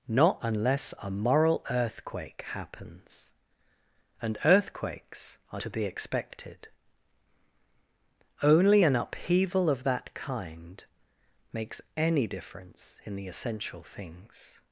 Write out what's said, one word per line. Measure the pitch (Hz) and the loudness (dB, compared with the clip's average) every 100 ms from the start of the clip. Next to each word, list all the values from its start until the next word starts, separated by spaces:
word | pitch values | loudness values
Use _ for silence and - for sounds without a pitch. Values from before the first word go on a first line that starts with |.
| - | 0
"Not | 113 165 202 | 4 4 4
unless | 117 107 117 139 - - | -2 2 2 0 -2 -8
a | 101 | -6
moral | 98 113 147 160 165 - | -2 2 4 4 0 -2
earthquake | 123 117 - - 95 78 - - | -2 -2 -4 -10 -8 -10 -12 -10
happens | 101 85 - 92 87 - - - _ _ _ _ _ _ _ _ _ | -8 -8 -12 -14 -14 -14 -12 -12 _ _ _ _ _ _ _ _ _
and | 110 107 | -4 0
earthquakes | 151 196 196 - 92 78 _ - - - _ | 6 4 4 -6 -6 -6 _ -16 -16 -18 _
are | 101 | -8
to | 110 | -4
be | 113 | -2
expected. | 101 - - 127 - - - - - _ _ _ _ _ _ _ _ _ _ _ _ _ _ _ _ _ | -2 -4 -2 -4 -4 -14 -14 -14 -20 _ _ _ _ _ _ _ _ _ _ _ _ _ _ _ _ _
Only | 147 160 196 208 | 6 8 8 8
an | 160 | 6
upheaval | 127 - - - 180 185 190 175 | 4 0 -8 2 2 4 2 2
of | 127 | 2
that | 131 123 - | 0 0 -4
kind | - - 123 87 82 85 95 - _ _ _ _ _ _ | -10 -4 -4 -4 -8 -12 -16 -20 _ _ _ _ _ _
makes | 117 110 - - - | -6 -6 -8 -6 -2
any | 160 160 107 | 2 2 2
difference | 95 - 95 92 - - - | -4 -10 -14 -14 -14 -14 -12
in | - | -8
the | 98 95 | -6 -6
essential | - 123 110 - 87 | -4 -4 -4 -6 -10
things. | - - 90 87 95 - - - _ | -12 -10 -10 -12 -16 -18 -18 -20 _